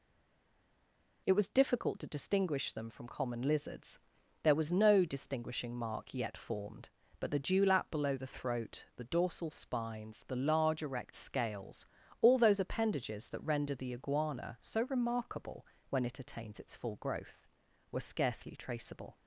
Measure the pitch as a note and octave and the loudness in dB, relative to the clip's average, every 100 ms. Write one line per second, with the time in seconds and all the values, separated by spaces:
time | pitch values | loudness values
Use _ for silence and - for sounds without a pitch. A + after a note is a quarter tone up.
0 | _ _ _ _ _ _ _ _ _ _ | _ _ _ _ _ _ _ _ _ _
1 | _ _ - F#3 G3+ - C4+ - D3+ - | _ _ 2 4 4 4 4 2 0 -4
2 | C#3+ D3 - G3 F#3 C#3 - - A2+ - | -4 -4 0 2 2 0 -2 -6 -8 -10
3 | A#2+ - B2+ A#2+ C3+ D3+ - - - - | -12 -4 -2 0 2 2 0 -6 -8 -10
4 | _ _ _ _ D#3 D3 D3+ F3+ G#3+ G3+ | _ _ _ _ 4 4 4 6 8 8
5 | F3+ C#3 - B2 A#2+ A#2+ A#2+ A#2+ A#2 A2 | 6 0 -2 -4 -4 -6 -4 -4 -2 -4
6 | - B2+ A2 - - G#2 G#2 G#2+ A2 _ | -4 -4 -4 -6 -4 -4 -4 -10 -14 _
7 | _ - - D3 C#3 F#3 G3 F#3+ - D3+ | _ -6 -2 -2 2 4 6 4 2 -2
8 | C#3+ C3+ C3 - B2+ A#2+ A2+ - - - | 0 -2 -6 -6 -2 -2 -4 -8 -10 -12
9 | B2 E3+ F3 - D#3+ - - A#2+ A2+ A2 | -2 2 2 0 -4 -4 -2 -2 -2 -6
10 | G#2+ G#2+ - B2+ C#3 D#3+ D#3 D3+ D3 B2+ | -8 -10 -4 0 2 4 4 2 -4 -4
11 | - - - C3+ A#2 G2+ G2 - - _ | -6 -4 -2 0 -2 -4 -8 -6 -8 _
12 | - - A#3 B3+ A3+ G3 F#3 - A3 D#3 | -20 6 6 8 6 6 0 0 0 0
13 | - G#2+ - D3 D3 D3 C#3+ C3+ B2+ B2 | -4 -6 -4 -4 -2 0 0 -2 -4 -6
14 | C#3+ C#3+ D#3 C3 - - - A3 B3+ B3+ | -2 0 0 -4 -8 -8 -2 -2 0 0
15 | A#3+ A#3+ - - - - - _ _ C3+ | 0 -2 -4 -8 -8 -12 -14 _ _ -2
16 | B2 - A#2+ - A2 - - - A#2+ G#2 | -2 -4 -8 -6 -8 -8 -8 -6 -6 -4
17 | C3+ G#2 - - _ _ _ _ _ C3 | -6 -6 -8 -20 _ _ _ _ _ -4
18 | - - C3+ - - D3 - A#2+ - - | -4 0 0 0 -8 -10 -8 -2 -2 -4
19 | - - | -12 -14